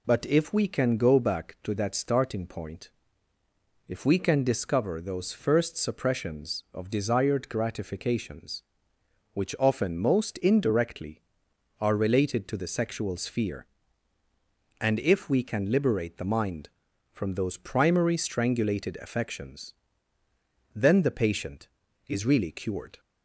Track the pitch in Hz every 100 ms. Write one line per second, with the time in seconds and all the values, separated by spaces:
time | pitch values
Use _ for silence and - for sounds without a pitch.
0 | - 117 - 147 151 214 202 - 123 110
1 | 120 135 117 90 - - - 104 101 -
2 | - 120 131 98 90 - 80 80 - _
3 | _ _ _ _ _ _ _ _ - -
4 | 127 180 185 147 127 117 - 135 104 82
5 | 90 92 - - - 160 170 - - -
6 | 131 131 85 76 73 - _ 92 92 104
7 | 101 120 139 139 - 110 113 - 101 98
8 | 123 120 - 76 - - _ _ _ _
9 | _ _ _ - 98 - 135 - 95 85
10 | 110 196 214 - 185 220 139 110 120 -
11 | 78 80 _ _ _ _ _ _ 107 107
12 | 110 127 143 117 - 98 87 - 117 -
13 | 104 87 - - 101 65 - _ _ _
14 | _ _ _ _ _ _ _ _ 110 110
15 | 151 190 - 135 123 107 98 127 139 101
16 | 85 - 95 113 104 82 73 _ _ _
17 | _ - 98 92 92 - - 127 156 175
18 | 170 170 - - 120 117 104 101 - 87
19 | - 117 117 - 67 67 - _ _ _
20 | _ _ _ _ _ _ _ 107 131 196
21 | 139 - 113 101 - 73 - _ _ _
22 | - 98 107 139 87 - 110 95 60 -
23 | _ _